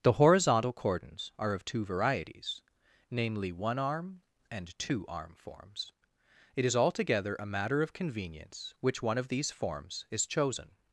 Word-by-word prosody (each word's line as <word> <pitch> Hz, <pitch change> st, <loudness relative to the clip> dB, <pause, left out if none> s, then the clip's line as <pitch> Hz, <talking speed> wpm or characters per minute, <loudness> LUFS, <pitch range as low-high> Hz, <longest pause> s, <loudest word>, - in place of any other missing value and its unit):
The 125 Hz, -, +8 dB
horizontal 145 Hz, -7 st, +8 dB
cordons -, -, -3 dB
are 105 Hz, -1 st, -1 dB
of 95 Hz, 0 st, -5 dB
two 110 Hz, -3 st, -2 dB
varieties, 90 Hz, -3 st, -1 dB, 0.5 s
namely 110 Hz, -6 st, -1 dB
one 110 Hz, +8 st, -2 dB
arm 165 Hz, +7 st, -3 dB, 0.3 s
and 90 Hz, -5 st, -10 dB
two -, -, -2 dB
arm -, -, -9 dB
forms. 100 Hz, +2 st, -10 dB, 0.6 s
It 130 Hz, -, +1 dB
is 125 Hz, -1 st, +4 dB
altogether 120 Hz, -, +3 dB
a 105 Hz, 0 st, -8 dB
matter 120 Hz, +10 st, +1 dB
of 160 Hz, -, -3 dB
convenience 100 Hz, -, -7 dB
which 130 Hz, 0 st, 0 dB
one 110 Hz, +1 st, +1 dB
of 125 Hz, -, -2 dB
these 130 Hz, +3 st, 0 dB
forms -, -, -6 dB
is 110 Hz, -2 st, +2 dB
chosen. 135 Hz, -, -1 dB
115 Hz, 155 wpm, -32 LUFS, 100-140 Hz, 0.6 s, The